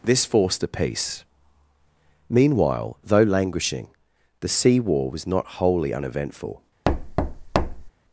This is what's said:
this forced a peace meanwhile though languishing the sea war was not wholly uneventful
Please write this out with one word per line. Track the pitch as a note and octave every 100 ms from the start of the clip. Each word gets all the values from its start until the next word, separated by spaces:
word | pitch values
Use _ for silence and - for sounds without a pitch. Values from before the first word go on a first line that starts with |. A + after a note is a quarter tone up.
this | A2 B2+
forced | - A2+ F#2 -
a | F2
peace | - C#2+ A1 - - _ _ _ _ _ _ _ _ _ _ _
meanwhile | A#2 C#3+ B2 D2+ A#1+ A1+ -
though | - G#2
languishing | A2 F#2+ F#2+ E2 - C2 - _ _ _ _ _
the | E2+
sea | - B2+ B2
war | A2 D2 C2+
was | D#2 -
not | F#2
wholly | - - F#2 F2+ C#2+
uneventful | A#1+ C#2 B1+ D2 - G#1 G1+ _ _ - - - - - - - - - - - _ _